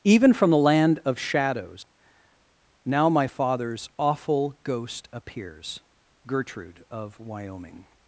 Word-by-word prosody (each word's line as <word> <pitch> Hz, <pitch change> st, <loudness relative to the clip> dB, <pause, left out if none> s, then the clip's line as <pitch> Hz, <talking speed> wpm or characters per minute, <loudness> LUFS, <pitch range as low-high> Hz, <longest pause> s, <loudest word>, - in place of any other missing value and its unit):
"Even 230 Hz, +6 st, +7 dB
from 200 Hz, -4 st, +2 dB
the 160 Hz, -, +5 dB
land 155 Hz, +2 st, +4 dB
of 130 Hz, -2 st, -2 dB
shadows, 135 Hz, -5 st, -3 dB, 1.0 s
now 145 Hz, +5 st, +2 dB
My 145 Hz, -4 st, +2 dB
father's 125 Hz, -4 st, -4 dB
awful 145 Hz, -1 st, -1 dB
ghost 120 Hz, -4 st, -8 dB
appears." 105 Hz, -9 st, -13 dB, 0.4 s
Gertrude 115 Hz, -9 st, -8 dB
Of 105 Hz, -2 st, -13 dB
Wyoming. 100 Hz, -5 st, -15 dB
135 Hz, 110 wpm, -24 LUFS, 115-150 Hz, 1.0 s, Even